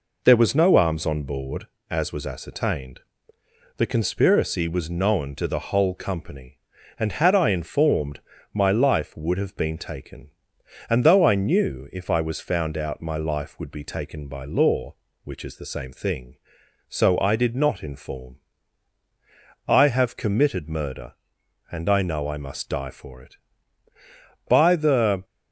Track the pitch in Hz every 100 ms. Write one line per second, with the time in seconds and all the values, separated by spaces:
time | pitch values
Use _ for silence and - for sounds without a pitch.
0 | _ _ - 117 113 143 180 139 85 78
1 | 82 76 69 69 67 73 - _ _ 82
2 | 78 78 71 65 - - 110 78 65 64
3 | _ _ _ _ _ _ _ _ - 117
4 | 104 - 165 196 98 - 82 87 80 85
5 | 98 98 69 71 82 76 - 101 98 90
6 | - 90 - 67 64 _ _ _ - -
7 | 110 - 170 196 139 92 82 - 156 92
8 | 71 71 _ - _ 104 98 107 135 92
9 | 76 - 78 90 98 - 80 80 - 73
10 | - - 64 _ _ _ _ - - 117
11 | 127 196 147 101 98 190 131 65 67 90
12 | - 85 80 78 - 87 80 78 76 73
13 | 82 78 78 73 73 - 73 76 71 90
14 | 76 78 71 69 67 95 156 76 64 -
15 | _ _ - 69 69 - 71 76 65 -
16 | 101 76 62 - _ _ _ _ _ -
17 | 98 92 98 110 120 120 147 104 73 69
18 | - 65 64 64 _ _ _ _ _ _
19 | _ _ _ _ _ _ - 120 143 120
20 | 123 - 107 101 143 92 76 78 71 65
21 | 60 _ _ _ _ _ _ 85 82 101
22 | 92 78 73 76 69 - - 73 67 -
23 | 69 64 64 _ _ _ _ _ _ _
24 | - - - _ _ 131 165 175 151 131
25 | 110 98 - _ _